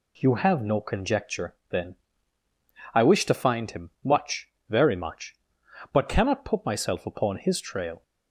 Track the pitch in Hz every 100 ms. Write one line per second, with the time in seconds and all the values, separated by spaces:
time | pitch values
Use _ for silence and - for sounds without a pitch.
0 | _ _ 131 120 190 165 104 107 - 101
1 | 95 107 - - 87 _ _ 90 87 -
2 | _ _ _ _ _ _ _ _ - 117
3 | 123 202 - 127 131 117 113 - 85 _
4 | 131 143 - - - _ _ 107 147 90
5 | 82 - - _ _ _ _ - - 143
6 | - - 254 - - 196 - 104 - 92
7 | - - 107 95 - 185 - 98 85 82
8 | _ _ _